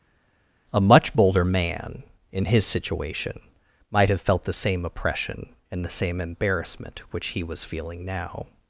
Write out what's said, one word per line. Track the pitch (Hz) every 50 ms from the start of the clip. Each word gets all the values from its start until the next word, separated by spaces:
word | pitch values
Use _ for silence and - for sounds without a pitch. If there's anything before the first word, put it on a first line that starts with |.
| _ _ _ _ _ _ _ _ _ _ _ _ _ _ -
A | 107
much | 98 98 117 160 - - -
bolder | 120 101 95 95 92 90
man, | 92 92 92 87 85 82 - - 80 82 - - - - _ _ _
in | - 95 95
his | 85 117 113 -
situation, | - - 90 - - - 78 76 76 - - - - - - _ _ _ _ _ _ _ _ _ _
might | 107 104 101 98
have | 101 87
felt | - - 95 87 -
the | 101 -
same | - - 107 95 90 87
oppression | 82 - - - 82 - - - - - - - - - _ _ _
and | - 90 90
the | 87
same | - - 104 87 87 90
embarrassment | 87 85 85 _ 107 98 95 85 82 - - - - - - - - -
which | - 87 -
he | - - 98 85
was | 82 80 - -
feeling | - - 82 78 82 82 87 90
now. | 95 95 90 85 85 - - - - _ _ _